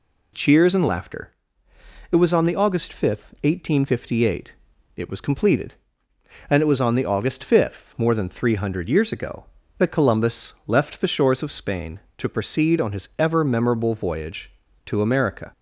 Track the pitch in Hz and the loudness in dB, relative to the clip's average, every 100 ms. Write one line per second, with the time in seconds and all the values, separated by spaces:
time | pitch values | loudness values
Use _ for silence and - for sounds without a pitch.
0 | _ _ _ - - 151 175 190 143 87 | _ _ _ -4 4 4 4 2 0 -2
1 | - - - _ _ _ _ _ - - | -6 -14 -14 _ _ _ _ _ -20 -20
2 | - 170 170 170 165 175 208 180 - - | -2 2 4 2 2 2 0 0 -6 -2
3 | 139 104 - - 143 180 - 143 139 120 | -2 -2 -10 -4 -2 -2 0 0 2 -2
4 | - 117 113 82 - - _ _ _ - | -2 0 0 0 -8 -20 _ _ _ -12
5 | - 95 - 139 202 120 - - _ _ | -8 -6 -4 0 2 2 -2 -14 _ _
6 | _ _ _ - - 143 151 127 120 120 | _ _ _ -20 0 2 2 2 2 2
7 | 101 101 123 - - 226 - - - - | 0 0 -2 -6 2 2 2 -6 -18 -2
8 | 117 110 92 - 120 104 98 92 87 165 | 0 0 -4 -2 0 0 -2 -4 0 0
9 | 226 - - - - _ _ _ 180 - | 0 -6 -8 -12 -18 _ _ _ -2 2
10 | 139 110 113 - - - - 120 151 - | 2 4 0 -2 -14 -16 0 0 0 -4
11 | 185 - 135 131 147 - - 92 80 85 | -4 2 2 2 -4 -6 -6 -6 -8 -12
12 | _ - - - - - 156 165 113 98 | _ -8 -6 -4 -4 0 2 2 0 -6
13 | - - 156 165 151 117 120 117 113 110 | -8 -2 0 2 0 2 2 0 -2 -2
14 | 92 78 78 - - _ _ _ - 104 | -4 -4 -8 -12 -16 _ _ _ -6 -2
15 | 107 135 113 - - _ | 0 0 0 -4 -18 _